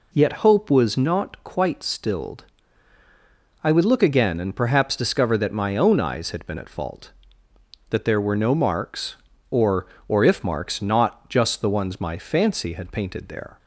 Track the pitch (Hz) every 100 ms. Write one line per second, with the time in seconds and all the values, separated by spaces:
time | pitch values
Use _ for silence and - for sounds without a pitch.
0 | _ - 143 - 220 208 - 135 117 131
1 | 139 185 - - - - 185 - - -
2 | 113 92 52 - - _ _ _ _ _
3 | _ _ _ _ _ _ 151 160 190 254
4 | 170 135 104 85 95 92 120 143 135 -
5 | 120 - 120 110 101 107 101 98 190 180
6 | 80 64 85 85 - 78 - - 67 -
7 | - - - _ _ _ _ - _ 110
8 | - 107 101 104 113 151 123 85 117 -
9 | - - _ _ _ 127 107 92 - -
10 | - 104 127 196 95 76 - - 101 110
11 | 117 - _ 127 113 - 107 101 95 90
12 | 85 82 - 156 214 - 85 85 87 -
13 | 95 - - - - -